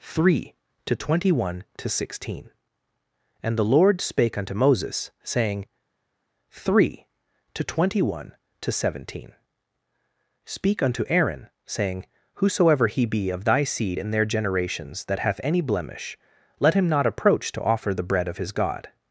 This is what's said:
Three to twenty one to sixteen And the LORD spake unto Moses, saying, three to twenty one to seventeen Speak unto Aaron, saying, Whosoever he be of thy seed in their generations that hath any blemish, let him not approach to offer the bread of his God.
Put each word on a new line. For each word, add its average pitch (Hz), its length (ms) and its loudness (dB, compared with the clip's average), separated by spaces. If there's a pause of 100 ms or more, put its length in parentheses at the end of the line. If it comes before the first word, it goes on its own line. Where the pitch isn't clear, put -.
Three 160 520 2 (320)
to 120 80 2
twenty 170 460 0
one 90 220 -4 (140)
to - 100 -8
sixteen - 640 -6 (920)
And 113 140 -2
the 107 80 2
LORD 170 380 6
spake - 360 0
unto 98 160 -4
Moses, 107 580 2 (120)
saying, 101 440 -2 (840)
three 190 540 0 (460)
to - 120 -6
twenty 180 460 0
one 82 220 -8 (280)
to - 120 -2
seventeen 78 600 -4 (1120)
Speak - 360 0
unto 123 260 0
Aaron, 101 400 0 (180)
saying, 92 400 -4 (300)
Whosoever 165 500 4
he 120 180 0
be 107 240 0
of 92 160 -4
thy 120 200 2
seed 92 360 -2
in 104 140 -4
their 110 140 2
generations 95 800 -2
that 98 140 -2
hath - 220 -2
any 175 200 0
blemish, 90 560 -6 (420)
let 147 160 4
him 190 120 4
not 143 200 2
approach - 460 2
to - 100 -6
offer 107 300 2
the 90 100 -2
bread 90 240 2
of 87 100 -6
his 92 140 -4
God. - 380 -2 (220)